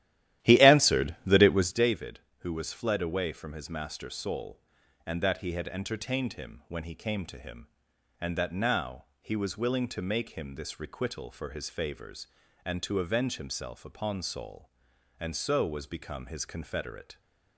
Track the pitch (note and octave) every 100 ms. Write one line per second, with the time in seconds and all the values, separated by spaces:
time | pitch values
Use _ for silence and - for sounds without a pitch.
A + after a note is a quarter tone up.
0 | _ _ _ _ - A#2+ C3+ D3 - C2
1 | C#2+ - F#2+ F#2+ G2 F2+ F2 - A#2+ G#2
2 | B1 - _ _ F2+ D#2+ D#2 - A2+ G#2
3 | F2 F#2 F2 D2 D#2 D#2 D2 D#2+ D2+ -
4 | B1+ - G2+ D2+ G#1 G1+ _ _ _ _
5 | - E2+ F#2+ F2+ F2+ E2+ E2+ F#2 F#2+ A2
6 | - C3 B2+ - B1+ A1 - E2+ E2 D#2+
7 | A2 G#2 E2+ C2+ C2+ A#1 - _ _ _
8 | _ _ F2 E2+ F2 F2 A#2 G#2+ B1+ C2
9 | - _ - A2 G2 G#2 A#2+ B2+ B2 -
10 | F#2 A2+ A#2 - C#2+ C2+ D2 - D2+ -
11 | B2 - B1+ - D2 D2 - - D#2 A#1+
12 | G#1+ G1+ - _ _ _ F2 F2+ - G2+
13 | F2 A2+ C3 - C#2 - B1+ A#1 C#2 -
14 | G#2+ G2 - C2 G#1+ G1+ - _ _ _
15 | _ _ E2 - - C#3+ F#2 D2 C#2+ E2
16 | - C#2 B1+ D#2 - E2+ D#2 E2+ B1+ G#1+
17 | - - _ _ _